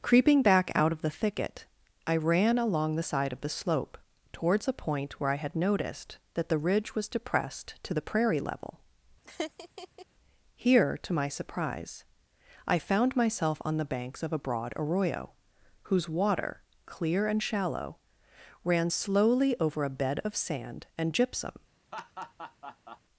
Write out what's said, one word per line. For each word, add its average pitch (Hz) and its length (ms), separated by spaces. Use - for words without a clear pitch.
Creeping 269 400
back 190 320
out 156 180
of 160 120
the 156 80
thicket, - 560
I 165 100
ran 175 400
along 156 380
the 160 80
side 139 320
of - 80
the - 80
slope - 500
towards 190 360
a 254 40
point 143 460
where 139 120
I 139 40
had 165 220
noticed 180 640
that 165 140
the 156 100
ridge 190 360
was 214 140
depressed - 760
to - 100
the 151 80
prairie 214 400
level. - 400
Here, 175 480
to - 100
my 143 160
surprise, - 760
I 175 120
found 226 360
myself 220 480
on 156 140
the 156 80
banks 127 380
of 156 100
a 156 60
broad 117 360
arroyo, 156 580
whose 185 240
water, 170 540
clear 180 400
and 214 160
shallow, 156 560
ran 170 240
slowly 226 720
over 151 260
a 139 60
bed 135 300
of - 160
sand 120 500
and 165 160
gypsum. - 460